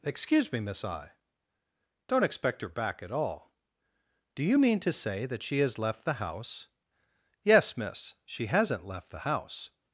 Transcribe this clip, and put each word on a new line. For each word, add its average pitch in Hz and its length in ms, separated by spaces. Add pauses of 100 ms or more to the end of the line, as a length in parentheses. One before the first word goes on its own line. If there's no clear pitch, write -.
"Excuse 277 480
me, 120 80
miss 101 240
I 80 280 (960)
don't 254 160
expect - 380
her 101 80
back 107 340
at 92 80
all." 120 400 (840)
"Do 135 80
you 214 140
mean 240 240
to - 120
say 104 340
that 127 160
she 139 180
has 135 180
left 110 280
the 156 80
house?" 95 540 (760)
"Yes, 214 320
miss. - 380 (120)
She - 200
hasn't 117 400
left 92 260
the - 80
house." - 520 (220)